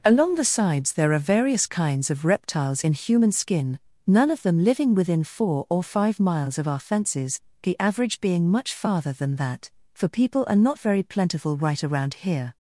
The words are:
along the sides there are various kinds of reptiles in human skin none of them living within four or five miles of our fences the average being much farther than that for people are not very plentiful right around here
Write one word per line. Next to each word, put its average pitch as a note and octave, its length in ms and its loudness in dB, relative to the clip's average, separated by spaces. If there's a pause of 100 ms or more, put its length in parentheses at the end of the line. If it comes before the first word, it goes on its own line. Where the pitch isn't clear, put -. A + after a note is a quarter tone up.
along C#4+ 300 4
the D#4+ 120 0
sides D#3+ 480 0
there D3+ 200 2
are D3+ 60 2
various G#3+ 480 0
kinds C#3+ 420 -2
of D3 160 -4
reptiles D3 560 -2
in D#3 140 0
human A3+ 400 2
skin C3+ 480 -4 (260)
none A#3+ 240 4
of D#4+ 120 -4
them E3+ 200 2
living B3 320 2
within E3+ 300 0
four D#3 440 -2
or F3 140 0
five G#3 380 -2
miles D#3 360 0
of D3+ 120 -2
our C#3 100 -2
fences C#3 640 -4 (240)
the F3+ 160 0
average G#3+ 400 -2
being F3 280 2
much A3+ 240 0
farther E3+ 400 -2
than C#3 240 -2
that C3 340 -6 (240)
for - 120 -2
people B3+ 400 0
are G3+ 80 0
not A#3+ 240 4
very G3 240 0
plentiful E3 540 -2
right D3 260 0
around C#3 320 -2
here C#3 400 -4 (180)